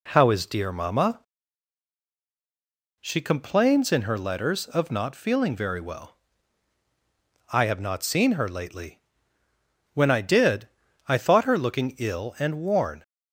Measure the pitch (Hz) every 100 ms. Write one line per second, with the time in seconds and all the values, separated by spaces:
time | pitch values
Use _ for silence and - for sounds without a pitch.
0 | - 156 127 101 - 107 95 87 87 110
1 | 202 233 _ _ _ _ _ _ _ _
2 | _ _ _ _ _ _ _ _ _ _
3 | - 165 - 151 - 196 247 285 254 147
4 | 104 107 95 92 123 190 - 165 160 107
5 | 110 - 220 254 233 104 101 90 85 -
6 | 78 _ _ _ _ _ _ _ _ _
7 | _ _ _ _ _ 123 113 98 98 92
8 | - 170 254 185 104 90 87 92 82 _
9 | _ _ _ _ _ _ _ _ _ -
10 | 143 120 98 214 214 104 - _ _ _
11 | - 127 - 196 262 226 123 - 127 -
12 | 113 87 113 - 151 156 175 208 98 76
13 | _ _ _